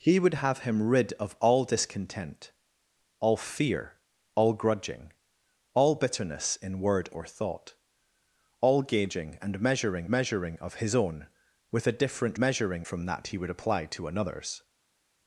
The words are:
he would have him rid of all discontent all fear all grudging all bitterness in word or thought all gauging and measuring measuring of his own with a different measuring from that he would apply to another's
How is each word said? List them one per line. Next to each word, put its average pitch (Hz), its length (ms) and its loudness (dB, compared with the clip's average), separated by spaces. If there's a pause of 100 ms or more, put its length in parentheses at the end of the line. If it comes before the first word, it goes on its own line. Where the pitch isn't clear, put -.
he 180 180 6
would 175 140 4
have 135 320 0
him 110 160 2
rid 117 380 4
of 101 200 -4
all 123 240 6
discontent 98 880 -4 (680)
all 110 180 4
fear - 600 -4 (360)
all 110 200 4
grudging 104 600 -2 (640)
all 143 180 6
bitterness 95 640 -2
in 95 240 -8
word 95 320 2
or 85 120 -10
thought - 520 -8 (840)
all 135 200 6
gauging 95 600 -2
and 95 180 -4
measuring 104 480 0
measuring 101 500 -2
of - 240 -8
his 110 140 0
own 82 320 0 (420)
with 117 160 -2
a 120 120 0
different 123 420 -2
measuring 107 480 0
from 87 240 -8
that 90 220 -6
he 101 100 -8
would 87 120 -4
apply 90 360 -2
to 82 200 -10
another's - 580 -6 (640)